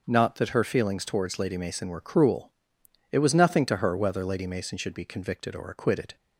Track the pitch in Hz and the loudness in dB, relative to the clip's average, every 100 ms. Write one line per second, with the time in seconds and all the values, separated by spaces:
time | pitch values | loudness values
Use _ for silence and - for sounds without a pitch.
0 | - 117 113 - 113 120 107 135 104 98 | 2 4 4 2 0 0 2 0 0 -4
1 | - 104 92 - 95 90 87 - 92 85 | -4 -4 -2 -4 -4 -4 -6 -6 -8 -8
2 | - 175 139 90 - _ _ _ _ _ | 0 4 4 4 -8 _ _ _ _ _
3 | _ 135 147 160 175 165 127 98 101 90 | _ 0 4 6 6 4 0 0 0 0
4 | 101 95 92 95 92 90 - 95 98 90 | 0 -2 -4 -4 -6 -6 -8 -8 -8 -8
5 | 87 104 92 90 - - 90 - - 95 | -10 -8 -6 -8 -8 -10 -12 -4 -2 -2
6 | - - _ | -4 -18 _